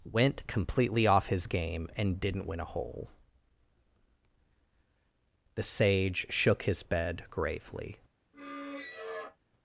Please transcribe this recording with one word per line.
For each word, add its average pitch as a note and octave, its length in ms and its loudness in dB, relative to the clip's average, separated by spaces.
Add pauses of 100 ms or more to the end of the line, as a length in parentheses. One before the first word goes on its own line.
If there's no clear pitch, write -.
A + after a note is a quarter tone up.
Went B2 440 2
completely A2 600 2
off G2 200 6
his F2+ 200 0
game E2 480 -4
and F#2+ 240 0
didn't F#2+ 280 -4
win E2+ 120 -6
a F2 60 -6
hole." - 460 -8 (2500)
The G#2 80 -2
Sage F#2+ 680 4
shook - 340 2
his - 200 2
bed E2+ 460 -4
gravely. - 720 -6 (1700)